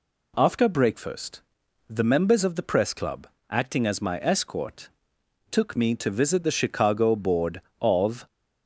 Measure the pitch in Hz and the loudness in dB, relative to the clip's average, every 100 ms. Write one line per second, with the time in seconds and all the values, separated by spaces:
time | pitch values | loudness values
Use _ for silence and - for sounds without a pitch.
0 | _ _ _ - 151 - 233 170 120 - | _ _ _ 0 2 4 2 4 2 2
1 | - - - - _ _ _ _ _ 110 | -10 -10 -12 -16 _ _ _ _ _ -2
2 | 113 143 196 226 185 170 - 127 101 - | 2 2 4 2 2 -4 0 0 0 -4
3 | 82 65 - _ _ 107 131 135 110 98 | -6 -6 -14 _ _ -4 -2 0 0 0
4 | 98 90 143 196 - 87 69 - - _ | -4 -2 -2 -2 -4 -6 -8 -10 -20 _
5 | _ _ _ _ _ - 214 120 117 117 | _ _ _ _ _ -2 -2 -2 -2 0
6 | 110 101 147 180 165 - 117 - 107 104 | -4 0 0 0 -2 -2 -4 2 2 4
7 | 113 110 95 85 85 90 _ _ 117 90 | 2 2 0 0 0 -6 _ _ 0 2
8 | 104 120 - _ _ _ | 0 -4 -18 _ _ _